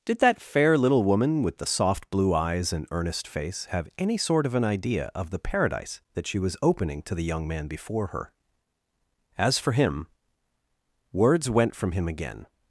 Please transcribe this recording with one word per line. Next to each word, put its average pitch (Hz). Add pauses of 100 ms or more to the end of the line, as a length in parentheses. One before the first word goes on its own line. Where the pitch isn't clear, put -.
Did 233
that 247
fair 151
little 127
woman 120
with 85
the -
soft -
blue 95
eyes 85
and 82
earnest 85
face 78
have 87 (100)
any 202
sort 160
of 123
an 120
idea 104
of 87
the 92
paradise - (140)
that 85
she -
was 92
opening 85
to -
the 85
young 80
man 78
before 98
her? - (1040)
As 127
for 135
him, 85 (1040)
words 131
went 117
from 95
him 87
again. 73 (220)